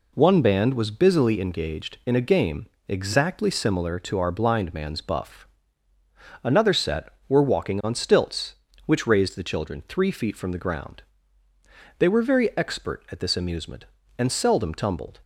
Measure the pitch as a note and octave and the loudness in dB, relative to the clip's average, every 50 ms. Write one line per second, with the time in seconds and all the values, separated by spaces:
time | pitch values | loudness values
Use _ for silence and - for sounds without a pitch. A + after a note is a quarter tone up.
0 | _ _ _ - D3 F3 G3 F3 B2 G#2 G2 F#2+ G#2 B2+ C3+ A#2+ A2 G#2+ G#2+ - | _ _ _ 4 4 6 6 6 6 6 4 4 2 2 0 0 -4 -4 0 2
1 | F3+ F#3+ F3+ D#3+ B2+ A2+ A2 F#2 F#2+ F#2 F2 E2 D#2+ D#2+ D#2 D#2 - - - - | 4 4 4 4 2 2 2 0 -2 -4 -4 -4 -6 -6 -6 -8 -10 -12 -14 -8
2 | _ B2 B2 B2 B2 - F#3+ F3+ A#2+ E2 D2 D#2 - - _ _ _ - G2+ F#2+ | _ 0 0 0 2 2 2 2 2 0 -2 -6 -10 -14 _ _ _ -8 -6 -6
3 | G2 G2 G2 C#3 D3 F#3 - - G#3 G3+ - - - A#2 G2 F2 E2+ E2+ E2+ F2 | -4 0 0 2 0 0 -2 -2 -4 -2 -2 0 -2 0 0 0 -2 -4 -4 -6
4 | - - A2 F#2+ F2+ F2 F2 G2 A2 A#2 A#2 A2 G2 E2 E2 D#2+ D2+ D2+ D#2 B1+ | -6 -4 -2 -2 -2 -2 -2 0 0 0 0 0 -2 -4 -6 -8 -8 -8 -8 -10
5 | - - E2+ C2 - - - - - _ _ _ _ _ _ _ _ _ _ _ | -6 -4 -4 -4 -4 -10 -18 -20 -20 _ _ _ _ _ _ _ _ _ _ _
6 | _ _ _ _ - - - - - A#2+ C3+ G3+ A3+ G#3+ E3+ - - - D2 D#2 | _ _ _ _ -20 -20 -20 -6 -2 2 2 4 4 4 2 0 -2 -2 -4 -4
7 | - - _ _ _ _ C3 C#3+ D3 C3 G#2 E2 E2 - G2 G2+ G2+ A2 A#2 - | -6 -10 _ _ _ _ 2 4 4 4 0 -2 -2 -4 -4 -4 -4 -4 -4 -6
8 | - - G#3+ D#3 - - - - - - - _ _ _ _ - - - D#3 D3 | 2 4 4 4 4 0 -6 -10 -10 -10 -14 _ _ _ _ -14 0 0 0 0
9 | - A#2 A2 G2 F#2+ F#2 - - F2 - - E2 D#2 - D2 D#2+ - - - F3+ | 4 4 4 4 4 2 -2 -8 -8 -6 -4 -6 -6 -6 -10 -12 -12 -8 -2 -2
10 | F#3+ G3 - - - G#2 - - - F#2 F2+ E2+ - F#2+ E2+ D2 - - - - | 0 -2 -2 -4 -6 -8 -6 -6 -6 -6 -6 -4 -4 -4 -4 -4 -8 -12 -18 -20
11 | - _ _ _ _ _ _ _ _ _ _ _ _ _ - - - - _ _ | -20 _ _ _ _ _ _ _ _ _ _ _ _ _ -20 -20 -20 -20 _ _
12 | D#3+ F3 G3+ A#3 A3+ B3+ C4+ B3+ A#3+ - - - - - - - _ - C#2+ - | 2 2 4 2 2 2 2 2 2 0 0 -2 -4 -4 -6 -10 _ -10 -10 -10
13 | _ - - - - - - F#2 F2+ F2 E2+ E2 - - B1+ - - _ _ _ | _ -16 -10 -8 -4 -4 -2 -2 -2 -4 -4 -6 -6 -10 -14 -16 -18 _ _ _
14 | _ _ _ - B2 B2+ - - - A#3+ A3 A2+ G2+ D#2+ E2 - - G#2 F#2 D#2 | _ _ _ -4 -2 -2 -2 0 2 2 2 2 0 -4 -4 -4 -2 -4 -2 -4
15 | A1 - - - _ | -8 -14 -16 -20 _